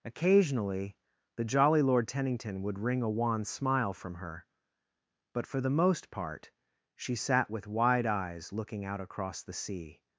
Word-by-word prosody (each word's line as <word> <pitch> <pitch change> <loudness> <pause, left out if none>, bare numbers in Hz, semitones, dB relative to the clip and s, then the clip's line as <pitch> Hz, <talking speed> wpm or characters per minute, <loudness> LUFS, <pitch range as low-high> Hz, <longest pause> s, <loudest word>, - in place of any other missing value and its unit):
Occasionally 120 - +2 0.4
the 115 - -2
jolly 140 +6 +5
Lord 125 -4 +4
Tennington 125 -7 -3
would 100 0 -4
wring 125 +4 0
a 110 - 0
wan 115 0 0
smile 130 0 0
from 90 -2 -11
her, 85 -1 -11 0.9
but 120 - -3
for 135 - -3
the 130 0 0
most 170 +4 +3
part - - -8 0.5
she 125 - -4
sat 125 +1 +2
with 110 -1 -6
wide 120 +3 +3
eyes 90 -6 -3
looking 105 -1 -6
out 100 0 -5
across 95 0 -7
the - - -12
sea. 85 -6 -8
115 Hz, 160 wpm, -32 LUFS, 100-130 Hz, 0.9 s, jolly